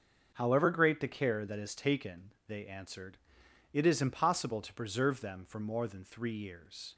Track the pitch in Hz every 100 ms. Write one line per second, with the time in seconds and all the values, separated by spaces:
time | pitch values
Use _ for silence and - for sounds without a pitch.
0 | _ _ _ - 123 135 170 165 160 151
1 | 131 - 131 107 101 104 104 - 143 139
2 | 98 87 98 _ - 104 101 98 90 -
3 | 95 - _ - - _ _ 143 160 139
4 | 135 - 160 175 131 110 - - 110 104
5 | 135 127 107 92 90 107 107 113 117 101
6 | 92 - 117 107 101 87 80 - -